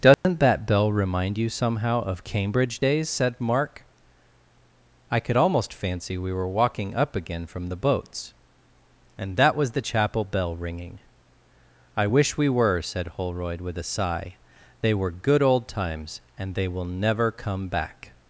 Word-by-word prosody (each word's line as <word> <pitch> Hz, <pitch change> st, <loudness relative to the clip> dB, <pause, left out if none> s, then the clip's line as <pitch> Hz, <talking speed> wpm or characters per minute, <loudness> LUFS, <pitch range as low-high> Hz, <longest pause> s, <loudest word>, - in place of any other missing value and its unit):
'Doesn't 160 Hz, +7 st, +8 dB
that 125 Hz, -5 st, +5 dB
bell 105 Hz, 0 st, +4 dB
remind 95 Hz, -1 st, 0 dB
you 115 Hz, +1 st, +1 dB
somehow 115 Hz, +1 st, 0 dB
of 95 Hz, -3 st, -5 dB
Cambridge 115 Hz, +4 st, -1 dB
days?' 150 Hz, +4 st, +2 dB
said 125 Hz, -3 st, 0 dB
Mark. 125 Hz, +5 st, -1 dB, 1.3 s
'I -, -, +3 dB
could -, -, -3 dB
almost -, -, +3 dB
fancy 90 Hz, -1 st, -5 dB
we 95 Hz, +1 st, -4 dB
were 95 Hz, 0 st, -2 dB
walking 105 Hz, +1 st, 0 dB
up 140 Hz, -2 st, 0 dB
again 85 Hz, -2 st, -6 dB
from 90 Hz, +2 st, -8 dB
the 90 Hz, -, -5 dB
boats, 90 Hz, -, -2 dB, 0.8 s
and 95 Hz, -1 st, -7 dB
that 150 Hz, +6 st, +6 dB
was 145 Hz, -5 st, +1 dB
the 140 Hz, -, -2 dB
chapel 110 Hz, -2 st, 0 dB
bell 95 Hz, -4 st, -3 dB
ringing.' 85 Hz, +1 st, -9 dB, 1.0 s
'I 105 Hz, -1 st, +2 dB
wish 135 Hz, +5 st, +4 dB
we 145 Hz, -2 st, +3 dB
were,' 110 Hz, -9 st, +3 dB
said 90 Hz, 0 st, -5 dB
Holroyd 90 Hz, -1 st, -6 dB
with 90 Hz, -1 st, -7 dB
a 85 Hz, -, -5 dB
sigh: 90 Hz, -2 st, -3 dB, 0.5 s
'they 110 Hz, -1 st, +3 dB
were 95 Hz, -3 st, -1 dB
good 140 Hz, +12 st, +3 dB
old 130 Hz, -3 st, +4 dB
times, 80 Hz, -8 st, -6 dB, 0.2 s
and 95 Hz, -1 st, -7 dB
they 95 Hz, -1 st, 0 dB
will 90 Hz, 0 st, -5 dB
never 110 Hz, +5 st, +1 dB
come 95 Hz, -4 st, -6 dB
back.' -, -, -5 dB
100 Hz, 165 wpm, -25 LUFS, 90-120 Hz, 1.3 s, Doesn't